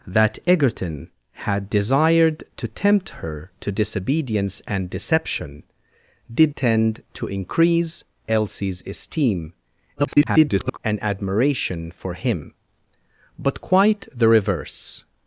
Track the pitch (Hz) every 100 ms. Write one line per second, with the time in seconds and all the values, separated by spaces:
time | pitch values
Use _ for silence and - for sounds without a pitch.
0 | - 101 110 - - 180 131 - 87 76
1 | 80 _ _ - - 101 101 104 104 135
2 | 160 165 165 156 - - 120 - 202 208
3 | - - 82 76 80 _ - 101 104 101
4 | 101 156 131 104 98 - - 98 90 92
5 | - 160 - - 76 73 - _ _ _
6 | _ _ - 117 156 - 123 113 110 107
7 | _ - 107 98 92 - 170 170 165 -
8 | - _ - 110 107 - 98 92 - 101
9 | - - 135 92 80 _ _ _ _ -
10 | 147 - 147 107 151 98 - - 113 104
11 | 107 101 95 101 143 135 - 85 82 -
12 | 95 85 123 90 71 _ _ _ _ _
13 | _ _ _ - 135 - - 185 208 202
14 | - 117 113 113 101 82 - - - -
15 | _ _